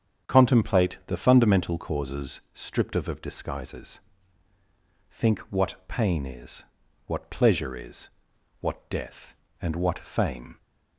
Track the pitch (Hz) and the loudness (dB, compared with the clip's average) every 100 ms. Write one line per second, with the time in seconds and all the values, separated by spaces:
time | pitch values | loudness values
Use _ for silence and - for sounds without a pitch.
0 | _ _ - 131 127 123 - 95 90 - | _ _ 2 4 6 4 4 2 2 -2
1 | - 98 - 127 110 98 87 85 - 73 | -8 0 6 6 6 4 2 -6 -4 -4
2 | 67 69 67 - _ - - - 104 90 | -4 -4 -6 -8 _ -10 -4 -2 0 -2
3 | 78 76 73 - - 69 67 64 64 - | -4 -6 -8 -8 -6 -8 -8 -12 -14 -16
4 | _ _ _ _ _ _ _ _ _ _ | _ _ _ _ _ _ _ _ _ _
5 | _ - 113 104 - 98 92 - - - | _ -2 0 0 -2 -2 -2 -4 -8 -2
6 | 107 82 67 62 64 - - _ _ _ | 0 0 -4 -10 -14 -14 -16 _ _ _
7 | - 82 _ - 120 85 69 64 60 - | -8 -8 _ 2 4 4 -2 -8 -10 -12
8 | - _ _ _ _ _ 82 - _ 82 | -14 _ _ _ _ _ -6 -6 _ -6
9 | 64 - - _ _ _ 85 80 90 85 | -6 -14 -20 _ _ _ -6 -2 -2 -2
10 | - - 90 62 62 - _ _ _ | -6 -2 -2 -4 -14 -20 _ _ _